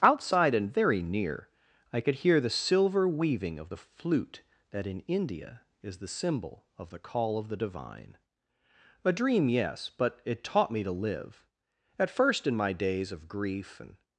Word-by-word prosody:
Outside 180 - +6
and 100 -2 0
very 160 - +3
near 100 +5 -3 0.5
I 120 - 0
could 140 +3 +1
hear 165 +3 +5
the 120 - -1
silver 190 - +4
weaving 130 - -1
of 80 - -13
the - - -10
Flute - - -3 0.3
that 100 0 -6
in 95 -1 -7
India 175 -9 -4 0.2
is 95 -3 -11
the 95 - -11
symbol 155 - -4
of - - -13
the - - -14
call 110 -2 -2
of 110 0 -6
the 105 - -5
Divine. 105 -6 -8 0.9
A 185 - +5
dream 215 - +3
yes, 120 -2 -1
but - - -2
it 120 - -5
taught 205 - +2
me 110 -2 -2
to 95 - -4
live. 100 +3 -6 0.5
At 190 - +2
first, 260 - +3
in 125 - +2
my 100 -2 +1
days 95 0 -2
of 80 -3 -12
grief 100 -1 -6
and - - -18
115 Hz, 180 wpm, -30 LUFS, -, 0.9 s, Outside